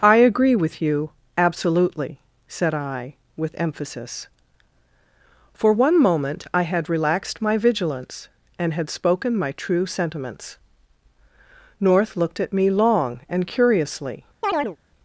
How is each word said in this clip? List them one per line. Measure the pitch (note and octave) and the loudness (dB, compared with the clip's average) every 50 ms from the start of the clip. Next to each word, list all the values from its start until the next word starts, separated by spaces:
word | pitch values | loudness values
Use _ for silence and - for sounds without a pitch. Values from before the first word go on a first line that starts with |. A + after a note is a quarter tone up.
| - | 6
"I | G#3 G#3+ | 6 8
agree | A#3 B3 B3 G3+ - C4 C4+ B3+ | 8 6 6 4 2 2 2 4
with | G#3 E3 D#3+ - - | 2 0 -2 -2 -2
you | D#3+ D3+ D3+ D3 D3+ D3+ _ _ _ _ _ | -2 0 0 0 -2 -6 _ _ _ _ _
absolutely," | - F3 F3 E3+ - - F3 E3 F3 F3+ - - D#3+ C#3+ - C3+ _ _ _ _ _ _ | 2 2 2 2 0 -2 0 2 2 2 0 0 -4 -6 -6 -8 _ _ _ _ _ _
said | _ - - F#3 D#3+ D3+ | _ -6 -2 -2 -2 -2
I, | D3+ C#3+ C#3 C3+ B2+ A#2+ C3+ - _ _ _ _ | -2 -6 -6 -6 -8 -8 -10 -14 _ _ _ _
with | - D#3+ D#3 - | -6 -6 -6 -4
emphasis. | - E3+ E3 C3 - D3 - - A#2+ A#2 B2 - - - _ _ _ _ _ _ _ _ _ _ _ _ _ _ _ _ _ _ _ _ _ _ _ _ _ _ | -4 -4 -4 -4 -6 -10 -10 -8 -12 -12 -12 -12 -14 -16 _ _ _ _ _ _ _ _ _ _ _ _ _ _ _ _ _ _ _ _ _ _ _ _ _ _
For | - - G#3+ G#3+ | 2 2 2 4
one | G#3+ B3+ D4+ F4 F4 | 4 4 4 6 4
moment | C4 F#3+ E3+ D3+ C#3 C3+ D3 - - - | 4 4 2 0 -2 -4 -6 -8 -10 -2
I | - F3+ F3 | -2 0 0
had | D#3 F3+ E3+ D#3 - | 0 -2 -4 -2 -2
relaxed | E3 D#3+ D#3 D3+ D#3+ G3 - - - - | -2 0 0 0 0 -2 -4 -8 -8 -4
my | A3 G#3+ G#3+ | -2 -2 0
vigilance, | G#3+ G3+ A#3+ A3+ - F#3+ D#3 C3+ B2+ B2+ - - - - _ _ _ _ _ _ | 2 2 2 0 2 -4 -4 -4 -6 -10 -14 -16 -18 -18 _ _ _ _ _ _
and | - F3 E3+ D3+ | -4 -4 -2 -2
had | E3+ D#3+ D#3 | -4 -6 -6
spoken | - - - E3+ F3+ F#3 - B3 A#3+ | -8 -2 0 0 0 2 0 -2 -2
my | G#3 D#3+ C3+ | -2 -2 -4
true | - - - - F3+ E3+ F#3+ | -6 -8 -4 -2 -2 -2 -2
sentiments. | F3+ - - F3 D#3+ D#3+ D#3 C3 B2 G#2 - - - - _ _ _ _ _ _ _ _ _ _ _ _ _ _ _ _ _ _ _ - - - _ _ _ | -4 -2 -4 -4 -4 -4 -8 -10 -10 -10 -14 -18 -20 -20 _ _ _ _ _ _ _ _ _ _ _ _ _ _ _ _ _ _ _ -20 -20 -20 _ _ _
North | G3 F#3+ F#3 F#3+ A3 - - | 2 4 4 4 2 0 -2
looked | F3+ E3+ E3 _ - | -4 -4 -4 _ -6
at | F#3+ - | -6 -2
me | - F#3+ F#3+ G3 | 0 0 2 2
long | G3 G3 A3 A#3 A3+ F3+ C#3 A#2+ B2 B2 - - | 2 2 2 4 2 2 0 -2 -6 -10 -10 -6
and | F3 F#3 F3+ | -4 -4 -4
curiously. | - - - A#3+ A#3+ A3+ F3+ D3 - - - D3 C3 A2+ - _ _ _ _ - G4+ F4+ D4+ C#4+ G#3+ D#3+ _ _ _ _ _ | -4 0 2 2 2 4 2 0 -4 -6 -10 -10 -10 -10 -12 _ _ _ _ -6 -4 -2 -2 -4 -4 -8 _ _ _ _ _